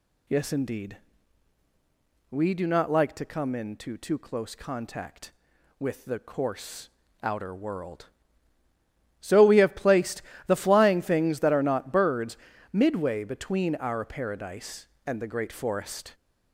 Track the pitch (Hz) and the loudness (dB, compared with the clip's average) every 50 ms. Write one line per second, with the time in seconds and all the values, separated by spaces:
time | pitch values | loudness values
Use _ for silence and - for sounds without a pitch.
0 | _ _ _ _ _ _ 135 143 - - 156 143 135 120 117 107 98 98 107 - | _ _ _ _ _ _ -2 -2 -2 -2 -4 -4 -4 -4 -6 -8 -8 -12 -14 -18
1 | _ _ _ _ _ _ _ _ _ _ _ _ _ _ _ _ _ _ _ _ | _ _ _ _ _ _ _ _ _ _ _ _ _ _ _ _ _ _ _ _
2 | _ _ _ _ _ _ 127 139 160 185 190 175 185 165 170 170 160 - 151 160 | _ _ _ _ _ _ -2 0 0 0 0 -2 -2 0 2 0 0 2 2 2
3 | 151 139 - - 143 - - 160 143 131 127 120 110 107 107 - - 139 113 104 | 2 0 -2 -10 -12 -8 -6 -6 -4 -4 -4 -4 -6 -8 -10 -10 -10 -12 -12 -12
4 | - - 160 135 - - - 117 110 - - - - - 135 120 117 - - 123 | -6 -6 -6 -6 -6 -8 -8 -8 -8 -8 -12 -14 -10 -10 -8 -8 -8 -10 -10 -12
5 | 92 - _ - - - _ _ _ _ _ _ _ _ _ _ 135 131 110 - | -12 -12 _ -20 -20 -20 _ _ _ _ _ _ _ _ _ _ -6 -6 -6 -6
6 | - 131 123 107 _ - - - 135 120 95 - - - - - - _ _ _ | -8 -8 -8 -8 _ -10 -6 -4 -4 -4 -4 -8 -14 -16 -16 -16 -18 _ _ _
7 | _ _ _ _ - 113 104 104 98 92 92 95 101 107 101 92 85 87 87 - | _ _ _ _ -6 -6 -4 -4 -8 -10 -12 -10 -8 -8 -8 -8 -10 -12 -14 -18
8 | - _ _ _ _ _ _ _ _ _ _ _ _ _ _ _ _ _ _ _ | -20 _ _ _ _ _ _ _ _ _ _ _ _ _ _ _ _ _ _ _
9 | _ _ _ _ - - 185 208 214 208 214 208 196 190 - - - 196 196 185 | _ _ _ _ -2 4 8 8 10 10 10 8 6 6 2 0 4 6 6 6
10 | 180 - - - - - - - - - 185 - - 185 196 214 220 208 185 175 | 4 0 -8 -12 -14 -18 -20 -16 0 0 0 0 4 4 6 8 8 6 4 2
11 | 170 - 175 156 160 165 151 131 156 151 151 143 139 143 135 131 - 135 127 190 | 0 0 2 2 2 0 0 2 2 4 4 4 2 2 0 -2 -4 0 2 2
12 | 196 170 131 120 113 117 - _ - - - - - _ - 190 262 320 311 185 | 2 2 0 -2 -6 -8 -10 _ -20 -20 -20 -20 -18 _ 0 2 2 2 2 2
13 | 151 131 110 107 107 101 131 - - - 196 190 185 170 151 - 131 123 117 113 | 0 0 0 -2 -4 -6 -8 -10 -6 -4 -2 -2 0 -2 -2 -2 -4 -4 -4 -4
14 | 104 - - 139 127 107 104 98 104 92 90 107 - - - - - _ _ _ | -6 -6 -8 -8 -6 -6 -6 -8 -10 -12 -12 -14 -14 -16 -16 -16 -20 _ _ _
15 | _ - 127 107 117 107 117 117 110 - - - 131 117 101 101 - - - - | _ -8 -6 -6 -6 -6 -4 -6 -6 -6 -8 -6 -4 -2 -2 -4 -6 -8 -14 -14
16 | - - - _ _ _ _ _ _ _ | -16 -18 -20 _ _ _ _ _ _ _